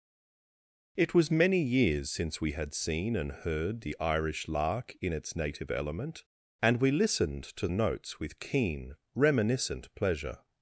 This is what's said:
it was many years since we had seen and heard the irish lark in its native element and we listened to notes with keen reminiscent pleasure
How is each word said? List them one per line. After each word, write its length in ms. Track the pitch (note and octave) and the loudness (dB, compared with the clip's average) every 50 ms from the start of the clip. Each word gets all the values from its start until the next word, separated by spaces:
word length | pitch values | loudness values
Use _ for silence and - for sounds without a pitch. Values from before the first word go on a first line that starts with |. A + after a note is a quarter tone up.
| _ _ _ _ _ _ _ _ _ _ _ _ _ _ _ _ _ _ _ | _ _ _ _ _ _ _ _ _ _ _ _ _ _ _ _ _ _ _
it 200 | - E3+ - - | 0 0 4 6
was 160 | F3 D#3+ - | 4 6 6
many 320 | D#3+ D#3+ E3 F#3+ F#3+ F3+ | 4 4 6 4 4 2
years 480 | D3+ A#2+ A#2+ C3 B2 E2+ D2+ C#2+ C#2 - | 2 4 4 6 6 6 4 2 -2 -4
since 300 | - - E2+ D#2+ - - | -4 -2 -2 -2 -2 -2
we 120 | E2 D#2 | -4 -2
had 220 | C#2+ D#2+ D#2 D2+ - | -2 -4 -6 -6 -6
seen 420 | - - E2+ D#2 D#2+ F#2 A#2 A#2 | -6 -4 -2 -2 -2 -2 -2 -2
and 160 | F#2+ D2 C#2+ | -2 -2 -4
heard 480 | C2 - - E2+ D#2 D#2 D#2+ F#2+ A#2 A#2 | -6 -6 -4 -4 -2 -2 -2 -4 -4 -4
the 160 | - D2+ C#2+ - | -6 -8 -6 -2
irish 480 | D#2+ E2 D#2 D#2+ D#2 D#2+ D2+ - - | -2 0 0 0 0 -2 -4 -6 -6
lark 480 | - D#2 D2 D2+ D#2+ F#2 A#2+ B2 - - _ | -4 -2 0 0 0 -2 -4 -6 -12 -10 _
in 120 | - F2+ | -4 -4
its 220 | E2 D2+ - - - | -4 -4 -6 -8 -6
native 360 | E2 D#2 D2+ C#2+ - D#2 - | -4 -4 -4 -4 -6 -6 -4
element 540 | B1 B1 D2 D2+ D#2 F2+ B2 D#3+ E3 - _ _ _ _ _ _ _ _ | -4 -4 -2 -4 -4 -6 -6 -8 -10 -14 _ _ _ _ _ _ _ _
and 200 | - A2+ A#2+ A#2 | 2 2 4 4
we 100 | C3 C3+ | 4 2
listened 540 | C#3 D#3+ A3 G#3+ - - G2 D2+ C#2+ C#2 C2+ - - | 4 4 2 2 2 0 0 0 -2 -8 -10 -12 -8
to 100 | - - E2+ | -4 -2 0
notes 500 | F2 G2+ A2+ F2+ C2 - - - - - | 2 2 2 2 0 -2 -6 -14 -10 -8
with 220 | D#2+ D2 - _ | -8 -8 -8 _
keen 540 | - - - C#3 A#2+ F2+ D2+ C#2 B1+ C2 C#2 _ _ _ _ | -8 -2 0 0 0 0 -2 -4 -8 -12 -16 _ _ _ _
reminiscent 760 | A#2 C3+ D#3 D3 A#2+ G#2 G#2+ B2+ B2+ - - C#2 B1+ - - _ | 2 4 4 4 4 2 2 0 0 -2 -4 -6 -6 -8 -14 _
pleasure 440 | - G#2 F#2+ E2+ C#2+ D2+ C2 - - _ _ _ _ | -2 0 0 0 0 -4 -8 -10 -10 _ _ _ _